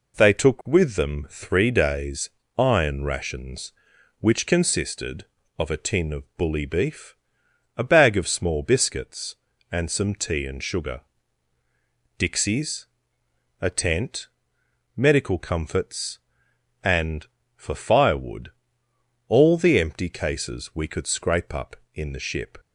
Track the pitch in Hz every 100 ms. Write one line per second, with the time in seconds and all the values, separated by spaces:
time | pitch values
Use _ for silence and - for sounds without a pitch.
0 | _ - 107 101 135 - - 165 160 95
1 | 71 73 73 - - 92 120 113 73 71
2 | 71 69 - _ _ - 131 107 76 69
3 | 71 65 - 64 65 64 - _ _ _
4 | _ _ 104 117 - 175 175 - 67 -
5 | 62 65 - _ _ - 80 78 - 95
6 | 80 73 - - 85 78 71 82 135 -
7 | - _ _ _ _ _ _ - 120 165
8 | 135 101 82 - 87 76 71 127 - 67
9 | - - - - _ _ _ 87 82 -
10 | 101 98 - 76 67 67 - 92 73 62
11 | _ _ _ _ _ _ _ _ _ _
12 | _ _ 87 - - 117 151 - - _
13 | _ _ _ _ _ _ 92 - 90 82
14 | 120 - - _ _ _ _ _ _ -
15 | 135 143 - 90 - 85 78 - - -
16 | - - _ _ _ _ _ _ 101 87
17 | 80 76 - _ _ _ - 73 - 117
18 | 131 71 64 53 62 _ _ _ _ _
19 | _ _ _ 113 156 170 180 117 80 -
20 | 90 - 80 - - 60 - 80 78 -
21 | 73 - - 85 - 71 - - _ -
22 | 76 67 - 76 57 - _